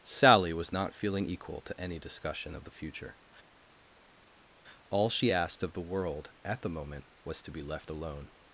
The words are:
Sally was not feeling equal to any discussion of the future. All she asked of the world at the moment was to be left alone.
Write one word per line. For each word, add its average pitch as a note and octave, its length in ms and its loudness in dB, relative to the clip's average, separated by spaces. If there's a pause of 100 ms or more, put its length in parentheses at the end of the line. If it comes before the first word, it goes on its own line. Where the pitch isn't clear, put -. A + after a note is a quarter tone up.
Sally G#2 480 8
was E2 200 -2
not F#2+ 240 -2
feeling G2 320 0
equal - 360 -6
to - 180 -10
any F2+ 200 -6
discussion D2+ 560 -6
of D2 100 -12
the - 80 -14
future. - 460 -10 (1700)
All G#2 180 4
she A#2+ 240 2
asked F2 300 0
of E2+ 120 -4
the F#2 80 -6
world E2+ 500 -4 (120)
at G2+ 180 -4
the G2 80 -4
moment D2 360 -8 (180)
was - 200 -4
to D#2 80 -12
be D#2 100 -8
left D2+ 300 -8
alone. D#2 420 -8 (220)